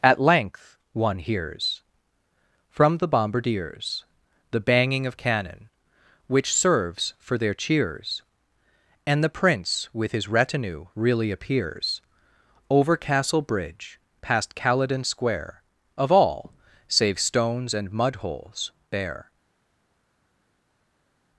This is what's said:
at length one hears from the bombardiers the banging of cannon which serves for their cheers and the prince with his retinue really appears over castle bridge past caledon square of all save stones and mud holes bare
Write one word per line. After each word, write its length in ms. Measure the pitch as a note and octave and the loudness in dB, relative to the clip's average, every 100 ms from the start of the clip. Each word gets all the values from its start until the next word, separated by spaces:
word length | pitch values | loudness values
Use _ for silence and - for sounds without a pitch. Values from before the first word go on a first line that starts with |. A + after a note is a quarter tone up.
at 160 | C3 - | 6 6
length 600 | C#3 E3+ G2+ - - _ _ | 4 4 0 -12 -20 _ _
one 260 | A2+ A2 G2 | -2 -2 -2
hears 640 | E2+ G#2+ D#2 - - - _ _ _ _ _ _ _ _ _ | -4 -4 -4 -6 -6 -6 _ _ _ _ _ _ _ _ _
from 260 | - D3+ E3 | 2 2 4
the 100 | F3 | 0
bombardiers 960 | C3 G#2+ A#2+ A#2+ G#2 D#2+ - - - _ _ _ _ _ | 0 0 -2 -2 -4 -6 -10 -12 -12 _ _ _ _ _
the 100 | A#2 | -2
banging 460 | G#2+ B2 C3 C3+ | 2 2 2 -2
of 100 | C3 | -4
cannon 540 | - B2 A2 F#2 - A2 _ _ _ _ _ | -4 -2 -2 -4 -14 -20 _ _ _ _ _
which 300 | - C3 - | 0 0 2
serves 580 | - F#3 C#3+ F2 F2+ - - | 2 4 2 0 -4 -8 -8
for 180 | - A#2+ | -6 -2
their 160 | A2 | -2
cheers 720 | G2 - D#3 G2 D2 - - _ _ _ _ _ _ _ _ | -2 0 0 0 -6 -10 -12 _ _ _ _ _ _ _ _
and 180 | - D3 | -2 2
the 60 | D#3 | 0
prince 600 | - F#3 A#2 F2 - - | 2 2 2 -4 -6 -6
with 180 | A2+ A2 | -4 -2
his 160 | A2+ G2 | -2 0
retinue 600 | A2+ C3 D3 G#2+ D#2 D#2+ | 2 2 -2 -6 -8 -12
really 340 | G#2+ A#2 A#2+ A2 | -2 2 2 0
appears 720 | F#2+ - C3+ E2+ - - - _ _ _ _ _ _ _ | -4 -2 -2 -2 -6 -6 -6 _ _ _ _ _ _ _
over 300 | C#3 C#3 E3 | 4 4 0
castle 460 | - C#3 C#3 D#3+ | 0 0 2 -2
bridge 560 | C#3+ G#2+ D#2+ E2 - - _ _ | 0 -4 -4 -12 -20 -20 _ _
past 340 | - A2+ - | 0 0 0
caledon 480 | - B2+ B2+ C3 C3 | -2 0 2 0 -2
square 600 | B2+ - A#2+ F2+ - - _ _ _ - | -4 -2 -2 -2 -8 -16 _ _ _ -4
of 120 | C3+ | 4
all 400 | F#3+ A2+ C#2 - _ _ _ _ | 6 6 0 -12 _ _ _ _
save 320 | - G#2+ F#2 | 2 2 2
stones 560 | - B2 A#2 A#2+ B2 | 0 0 0 -2 -4
and 160 | G#2+ G2 | -6 -4
mud 260 | G#2+ B2+ A2+ | -2 -2 -2
holes 540 | F2+ C#2+ - - - _ _ | -8 -8 -12 -12 -12 _ _
bare 420 | G2 F#2 C#2 - _ _ _ _ _ _ _ _ _ _ _ _ _ _ _ _ _ _ _ _ | -6 -6 -8 -14 _ _ _ _ _ _ _ _ _ _ _ _ _ _ _ _ _ _ _ _